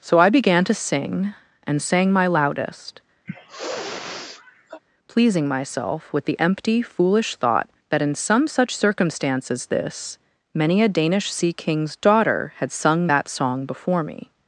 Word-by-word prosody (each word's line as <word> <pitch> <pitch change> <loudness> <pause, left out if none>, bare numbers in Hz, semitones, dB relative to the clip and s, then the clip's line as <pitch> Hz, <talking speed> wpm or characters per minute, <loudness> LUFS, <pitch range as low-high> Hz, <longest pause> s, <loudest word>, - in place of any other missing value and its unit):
So 170 - +2
I 175 +3 +8
began 195 -10 +5
to 230 - +2
sing, 190 +3 -3 0.3
and 145 0 0
sang 185 +5 +2
my 190 -1 +4
loudest, 150 -5 -2 2.1
pleasing 215 -11 +2
myself 135 +3 -5
with 145 -1 -2
the 155 - -3
empty, 195 +7 +1
foolish 210 0 +1
thought - - 0 0.2
that 150 -1 +1
in 145 0 0
some 225 - +2
such 255 -5 0
circumstance 155 - -1
as 125 - -4
this - - -5 0.4
many 165 +6 +2
a 225 - +5
Danish 185 +2 0
sea 170 -1 -1
king's 155 -3 -4
daughter 210 +1 +3
had 135 - -4
sung 160 +3 +1
that 145 -2 +2
song 130 -1 -3
before 175 +3 -2
me. - - -13
175 Hz, 145 wpm, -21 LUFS, 145-205 Hz, 2.1 s, I